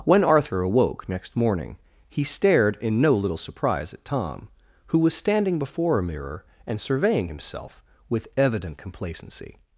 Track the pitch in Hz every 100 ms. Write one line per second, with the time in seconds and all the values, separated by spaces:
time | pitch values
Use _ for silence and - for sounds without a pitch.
0 | - 196 156 151 - 92 92 117 90 -
1 | - 92 - 117 117 92 64 - _ _
2 | _ - 143 - 196 160 104 104 117 110
3 | 151 110 98 80 - - 135 80 78 -
4 | - 139 85 53 - _ _ _ - 165
5 | 165 165 - 208 196 170 139 - 170 120
6 | 90 73 69 76 _ _ - 107 - 135
7 | 202 180 87 76 - - - - _ _
8 | _ 113 - - 139 110 85 78 95 -
9 | 87 85 - - - - _